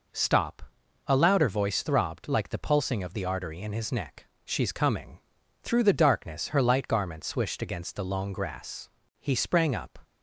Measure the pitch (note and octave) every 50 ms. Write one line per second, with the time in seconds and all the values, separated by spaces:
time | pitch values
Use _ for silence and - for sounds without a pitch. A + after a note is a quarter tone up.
0 | _ _ _ - - - D#3 A2 E2 D2+ - - - - _ _ _ _ _ _
1 | _ - C#3 C3 D#3 F3+ G3 F#3+ D#3 A2 F#2+ G#2+ G2+ G2+ - - - - C#3+ A#2+
2 | F2+ E2 - - - - C#3 A2+ - - - - - - D3+ D3 - - A#2+ G#2
3 | F#2 E2+ F2 A2 F#2 F2+ F#2+ F#2 F#3 E3 D#3 - - G#2 G#2 A#2 A2 - C3 A2+
4 | E2+ D2+ _ - - _ _ _ _ - - - B2 - - - D3 C#3+ A2+ F#2
5 | - - D2 - _ _ _ _ _ _ _ _ _ - A#3 A#3+ A3+ G3+ D#3 -
6 | D#3+ C#3+ A2+ - - F2+ - - - - - D3 B2+ A#2+ B2+ C#3 - - - G#2
7 | G2 F2 D#2+ D#2+ - - - C3 A2 - - - A2 F2+ G2+ F2 E2+ - - -
8 | F#2+ F#2 G2 F#2+ F#2+ G2+ F#2+ G2+ G2 D2+ C2 B1 - - - - - _ _ _
9 | _ _ _ _ _ - C3+ - - - - E3+ E3 D#3 A#2+ F2 B1+ - _ -
10 | - _ _ _